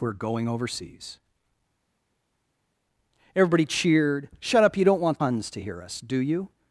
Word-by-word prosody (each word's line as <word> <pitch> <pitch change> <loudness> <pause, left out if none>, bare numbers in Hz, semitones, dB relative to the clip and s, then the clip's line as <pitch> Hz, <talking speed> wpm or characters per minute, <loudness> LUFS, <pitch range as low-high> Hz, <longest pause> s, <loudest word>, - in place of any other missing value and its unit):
"We're 120 -2 -3
going 115 +3 -5
overseas." 115 0 -7 2.2
Everybody 175 -4 +4
cheered. 145 -3 +1
"Shut 230 -4 +3
up, 205 -1 +4
you 190 - +2
don't 195 -2 +5
want 160 -3 -1
Huns 120 -6 -2
to 100 - -11
hear 95 -3 -11
us, 90 - -11
do 130 +2 -4
you?" 165 +9 -2
140 Hz, 145 wpm, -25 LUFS, 115-175 Hz, 2.2 s, don't